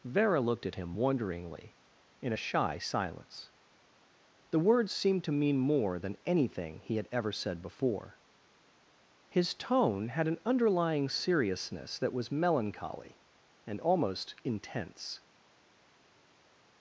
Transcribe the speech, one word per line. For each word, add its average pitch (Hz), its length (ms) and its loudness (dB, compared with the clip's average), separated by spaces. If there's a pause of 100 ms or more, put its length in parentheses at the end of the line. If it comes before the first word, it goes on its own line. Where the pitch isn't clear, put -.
Vera 170 380 2
looked 117 240 0
at 90 100 -2
him 87 220 -4
wonderingly 98 800 -2 (460)
in 123 120 -2
a 110 60 2
shy 98 420 0
silence. - 720 -6 (1000)
The 165 80 2
words 220 340 4
seemed 190 320 2
to 156 80 0
mean 147 260 2
more 127 400 2
than 95 260 -4
anything 101 560 0
he - 160 -4
had 107 140 -4
ever 110 220 0
said 87 280 -4
before. 98 580 -2 (1080)
His - 260 2
tone 120 560 0
had 156 180 0
an 160 180 0
underlying 175 600 2
seriousness 98 920 -2
that 127 140 0
was 120 180 -4
melancholy, 139 880 -2 (480)
and 107 140 -6
almost 139 640 0
intense. - 760 -8 (1600)